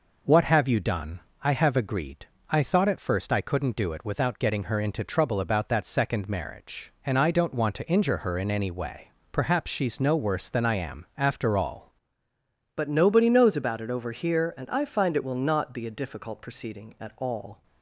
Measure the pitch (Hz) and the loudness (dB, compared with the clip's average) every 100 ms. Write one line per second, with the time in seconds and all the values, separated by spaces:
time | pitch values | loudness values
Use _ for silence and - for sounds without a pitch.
0 | _ _ - 160 160 156 127 113 101 87 | _ _ 4 6 6 4 4 2 2 -2
1 | 73 87 _ _ 139 135 156 127 101 104 | -4 -12 _ _ -2 2 2 2 0 -4
2 | 71 69 - _ _ 156 139 180 202 185 | -6 -12 -20 _ _ 0 2 2 2 -2
3 | - 104 - 113 - 139 135 113 95 78 | 0 -2 0 -2 0 -2 0 0 -2 -4
4 | - 104 127 110 113 101 95 107 104 - | -6 -2 -2 0 -2 -2 -2 0 0 -4
5 | 101 - 117 101 87 107 - 110 - - | -2 0 0 0 0 0 0 -2 0 -2
6 | 113 110 98 95 65 - - - - _ | 0 -2 -2 -4 -6 -12 -14 -14 -16 _
7 | - 131 156 170 170 123 110 - - 185 | -2 2 2 2 0 0 0 -2 0 2
8 | 147 90 92 90 101 104 98 90 73 52 | 2 0 -2 -2 0 0 -2 -4 -8 -8
9 | - _ _ - - 170 - - 131 - | -20 _ _ -2 0 0 -2 -2 -2 0
10 | 139 156 107 92 - 123 117 104 80 67 | 0 2 0 -2 -2 0 0 0 -4 -10
11 | - - 139 - 120 101 73 - - _ | -16 -2 -2 0 0 2 0 -6 -18 _
12 | _ _ _ _ _ _ _ - 147 151 | _ _ _ _ _ _ _ -6 0 4
13 | 190 220 233 247 240 151 127 113 113 123 | 6 6 6 6 6 4 -2 -4 -4 -4
14 | 117 117 170 165 165 131 131 262 294 - | -6 -4 -2 0 -2 -6 -6 -4 -2 0
15 | 190 147 131 127 139 156 - 123 113 110 | 2 0 -2 -2 0 0 -2 -8 -8 -6
16 | 135 110 113 104 - - 117 101 110 - | -8 -8 -10 -10 -12 -10 -10 -10 -16 -14
17 | 110 - 131 113 107 107 _ _ | -14 -6 -6 -4 -8 -18 _ _